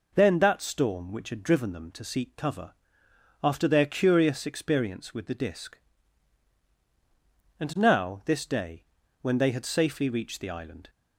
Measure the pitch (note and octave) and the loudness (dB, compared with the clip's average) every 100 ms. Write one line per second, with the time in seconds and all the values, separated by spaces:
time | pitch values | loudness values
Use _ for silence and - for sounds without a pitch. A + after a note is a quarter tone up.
0 | _ - G3+ F3 G3 - - - B2 F#2 | _ 4 4 6 4 2 -6 0 0 0
1 | F2+ A2 - A2 G2+ E3 A#2 E2+ E2 - | -8 -10 -10 -10 0 0 0 -6 -12 -12
2 | A2+ C3 B2 - D3+ F#2 E2+ _ _ _ | -6 -6 -6 -6 -6 -6 -14 _ _ _
3 | _ _ _ _ D3 C#3 E3 D3+ C#3+ - | _ _ _ _ -2 2 4 4 2 2
4 | F#3+ E3+ D#3 C3 D3 - - C#3+ A2 F2+ | 4 6 4 0 -8 -10 -2 0 0 -6
5 | - A#2 G#2 B2+ A#2 - - - _ _ | -12 -12 -8 -6 -6 -8 -16 -20 _ _
6 | _ _ _ _ _ _ _ _ _ _ | _ _ _ _ _ _ _ _ _ _
7 | _ _ _ _ _ _ D3+ F3+ A3 C3+ | _ _ _ _ _ _ -6 2 4 4
8 | F2+ G2+ - D#3 - B2+ E2+ E2 _ _ | 0 -6 -2 -2 -2 -4 -4 -12 _ _
9 | _ _ C3 B2 C3+ B2 - - D#3+ - | _ _ -2 2 2 0 -4 0 0 0
10 | C3+ A#2 - - F#2+ E2+ D#2+ D#2 - _ | -2 -2 -6 -10 -10 -10 -12 -16 -20 _
11 | _ | _